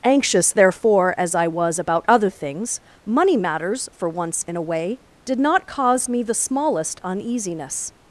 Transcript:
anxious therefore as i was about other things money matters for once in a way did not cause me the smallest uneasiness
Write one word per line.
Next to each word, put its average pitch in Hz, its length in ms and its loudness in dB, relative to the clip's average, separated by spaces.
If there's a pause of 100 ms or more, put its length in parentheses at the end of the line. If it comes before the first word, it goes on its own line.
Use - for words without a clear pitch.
anxious 247 480 4
therefore 190 640 4
as 175 180 -2
i 170 120 2
was 170 300 -2
about 165 300 0
other 214 240 4
things 156 480 -8 (260)
money 302 320 2
matters 180 580 -2
for 175 140 -4
once 165 380 -6
in 170 80 -8
a 170 60 -4
way 165 380 -4 (260)
did 254 140 -2
not 311 280 0
cause 254 420 0
me 240 140 -2
the 220 100 -4
smallest 262 720 -2
uneasiness 185 880 -6 (160)